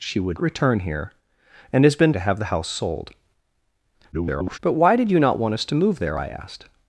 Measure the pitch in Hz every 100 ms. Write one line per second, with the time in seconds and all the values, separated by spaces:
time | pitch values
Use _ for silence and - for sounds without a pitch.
0 | - 104 92 82 165 - 139 110 87 76
1 | - _ _ _ _ - - 131 147 143
2 | 160 98 92 101 104 85 80 - 95 69
3 | 50 - _ _ _ _ _ _ _ _
4 | _ 82 85 71 - - 175 156 175 240
5 | 226 175 139 110 110 110 - 147 202 185
6 | 78 71 71 - - - - _